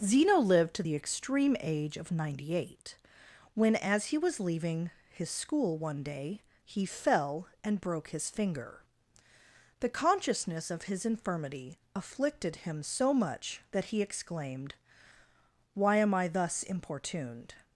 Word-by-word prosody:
Zeno 305 - +8
lived 175 - +6
to - - -1
the 160 -2 -1
extreme 270 - +2
age 150 -1 -2
of 165 - -10
ninety 155 -1 -3
eight, 175 - -5 0.6
when, 220 -1 +5
as 205 0 +2
he 305 - +1
was 345 -3 +1
leaving, 170 -2 -2 0.2
his 170 -2 -6
school 245 - 0
one 155 -3 -4
day, 145 +8 -7 0.2
he 200 -2 -3
fell 170 - +1 0.2
and 210 -3 0
broke 165 -4 -4
his 155 -1 -3
finger. 180 - -4 1.0
The 245 - 0
consciousness 240 - +1
of 170 -2 -5
his 190 -1 -4
infirmity 170 - -4 0.2
afflicted 205 - -2
him 155 -3 -7
so 260 - +2
much, 250 -6 0
that 190 -2 0
he 210 +1 0
exclaimed, 140 -8 -7 1.0
"Why 205 +1 +5
am 210 -2 +5
I 185 -1 +3
thus 175 -1 0
importuned? 150 -8 -7
180 Hz, 140 wpm, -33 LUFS, 155-215 Hz, 1.0 s, Zeno